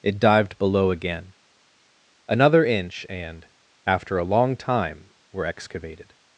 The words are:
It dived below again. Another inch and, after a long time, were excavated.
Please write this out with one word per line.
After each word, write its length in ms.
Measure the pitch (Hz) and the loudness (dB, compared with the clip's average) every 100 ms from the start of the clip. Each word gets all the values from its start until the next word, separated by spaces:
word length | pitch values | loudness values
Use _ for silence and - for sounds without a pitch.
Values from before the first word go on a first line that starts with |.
It 180 | 101 101 | -2 2
dived 380 | 110 107 101 - | 4 4 2 -2
below 320 | 98 98 95 | 0 2 0
again. 440 | 87 90 85 92 _ _ _ _ _ _ _ _ _ - | 0 -6 -8 -12 _ _ _ _ _ _ _ _ _ -4
Another 380 | 113 143 165 | 2 6 6
inch 400 | 131 107 90 - - | 4 0 -4 -12 -12
and, 360 | 92 82 82 - _ _ _ | -10 -10 -14 -20 _ _ _
after 320 | - 95 - 92 | -2 -2 0 -4
a 60 | |
long 320 | 87 107 127 127 | 0 2 0 -2
time, 540 | - 123 85 76 85 _ _ | -2 -2 -2 -8 -20 _ _
were 140 | 95 82 | -6 -6
excavated. 680 | - - 87 80 80 - _ _ | -8 -12 -12 -12 -16 -20 _ _